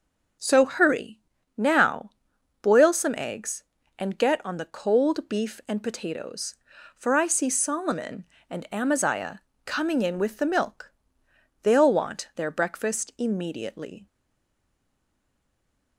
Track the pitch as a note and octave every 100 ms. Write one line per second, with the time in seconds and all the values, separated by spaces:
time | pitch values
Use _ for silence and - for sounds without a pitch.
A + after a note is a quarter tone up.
0 | _ _ _ _ - C4 C4 - E4+ E3+
1 | - - _ _ _ - B3 D#4 F#3 -
2 | G#3 _ _ _ _ _ G#3 A3 D#4+ E4+
3 | D#4 - B2+ A2 G#3+ - _ _ _ -
4 | F#3+ F#3 B3 D4+ F#3+ F3 D#3+ - G#3 A3+
5 | D4 D#4 - G#3 A3 - - G#3+ A3+ A3+
6 | E3+ D#3 - - - - _ - - _
7 | A#3+ C#4 E4 - C4+ - - D4+ F4+ E3+
8 | - - - _ _ F3 - G#3 B3+ D4
9 | E3 G#2+ F#2 - _ _ - - D#4+ D4+
10 | F3+ F3+ G#3+ - D4 F4+ G3+ _ - _
11 | _ _ _ _ _ _ G#3 B3 D4+ F3
12 | - - - - D#3 D#3 E3+ - A3 A3
13 | - - A#3+ F#3+ F3 C3+ A2 - - G#3+
14 | G3 _ _ _ _ _ _ _ _ _
15 | _ _ _ _ _ _ _ _ _